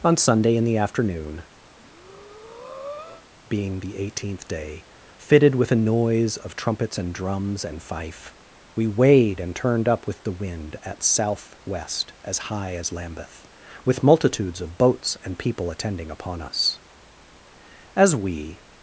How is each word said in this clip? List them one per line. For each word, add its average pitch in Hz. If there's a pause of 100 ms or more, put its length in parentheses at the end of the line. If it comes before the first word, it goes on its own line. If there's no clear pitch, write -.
On 170
Sunday 117
in 113
the 117
afternoon, 85 (2000)
being 95
the 95
eighteenth 101
day, 76 (320)
fitted 143
with 123
a 113
noise 113
of -
trumpets 110
and 90
drums 98
and 80
fife, 82 (400)
we 113
weighed 113
and 90
turned 117
up 117
with -
the 107
wind 85
at 98
south - (100)
west - (100)
as -
high 98
as 85
Lambeth, 82 (380)
with 127
multitudes 123
of 85
boats -
and 92
people -
attending 85
upon 87
us. - (1120)
As 190
we 85 (200)